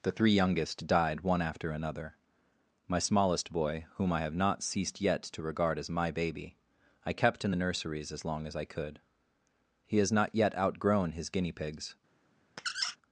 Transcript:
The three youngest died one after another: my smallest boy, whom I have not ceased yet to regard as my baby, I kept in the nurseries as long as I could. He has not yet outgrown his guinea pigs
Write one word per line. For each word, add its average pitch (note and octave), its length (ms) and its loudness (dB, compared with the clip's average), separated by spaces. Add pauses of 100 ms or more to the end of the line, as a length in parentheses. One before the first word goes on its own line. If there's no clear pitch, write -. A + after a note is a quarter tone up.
The F#2 80 0
three A2 200 6
youngest F2+ 560 4
died D#2+ 340 4
one F2+ 220 2
after D#2+ 260 -4
another: D#2 480 -6 (720)
my F2+ 100 2
smallest G2 540 2
boy, D#2+ 340 -2 (100)
whom F#2+ 160 0
I D#2+ 100 0
have D#2 120 -4
not F#2+ 300 0
ceased - 360 -4
yet F#2 240 2
to - 200 -10
regard D#2+ 340 0
as D2+ 140 -8
my E2+ 180 0
baby, E2 480 -6 (480)
I F2+ 80 -2
kept - 320 2
in G2+ 60 2
the F2+ 120 2
nurseries D#2 520 -4
as D2+ 120 -10
long D#2 220 -4
as D2+ 80 -10
I D#2+ 100 -4
could. D2+ 360 -8 (840)
He G#2+ 120 0
has G2+ 160 4
not G#2+ 200 2
yet G#2 240 2
outgrown F#2+ 560 2
his E2 160 -8
guinea F2+ 240 -2
pigs - 440 -8 (1160)